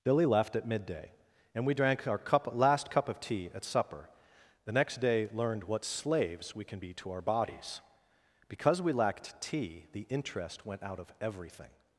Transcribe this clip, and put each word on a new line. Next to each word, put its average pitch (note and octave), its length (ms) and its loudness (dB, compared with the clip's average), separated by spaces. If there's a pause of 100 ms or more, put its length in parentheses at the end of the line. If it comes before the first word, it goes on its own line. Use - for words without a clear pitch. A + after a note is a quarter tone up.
Billy D3 220 6
left A2 300 4
at A2+ 120 -2
midday, F#2+ 440 -4 (420)
and A#2 120 -2
we C#3 80 2
drank C3+ 340 2
our G#2+ 100 2
cup - 360 2
last C3+ 360 4
cup - 200 2
of A2 100 -6
tea F#2 340 -4
at - 100 -8
supper; D#2 460 -2 (560)
the A2 60 -6
next C3 280 2
day A2+ 320 2
learned A2 340 -2
what G#2+ 200 -2
slaves G2 720 -2
we G#2 100 -6
can G2+ 140 -10
be F2+ 160 -10
to - 160 -10
our F#2 120 -6
bodies. - 580 -2 (680)
Because E3 340 2
we E3+ 100 2
lacked A2 480 0
tea, E2+ 520 -6
the G#2 180 -8
interest A#2 560 -6
went G2 160 -6
out F#2+ 180 -8
of F2 200 -14
everything. F#2 500 -8 (300)